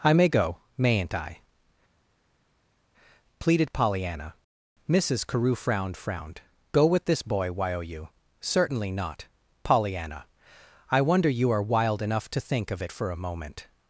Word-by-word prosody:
"I 155 -1 +7
may 175 +2 +7
go, 95 - +1 0.2
mayn't 115 -8 +2
I?" 85 -2 -6 2.0
pleaded 165 -1 +3
Pollyanna. 95 - -2 0.5
Missus 160 -7 +2
Carew 125 0 +1
frowned 95 -7 -2
frowned. 85 -7 -8 0.3
"Go 145 +1 +7
with 180 +2 +3
this 165 -2 +2
boy 95 -4 -2 0.3
YOU? 80 -2 -11 0.3
Certainly 130 - +1
not, 90 -6 -6 0.4
Pollyanna! 80 - 0 0.7
I 130 - +6
wonder 165 +3 +4
you 125 -1 +2
are 105 -3 +2
wild 110 0 +1
enough 110 0 -2
to 140 - -2
think 120 -7 -3
of 100 -2 -5
it 90 - -6
for 90 - -5
a 85 +1 -9
moment." 85 -5 -9
105 Hz, 140 wpm, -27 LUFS, 90-130 Hz, 2.0 s, I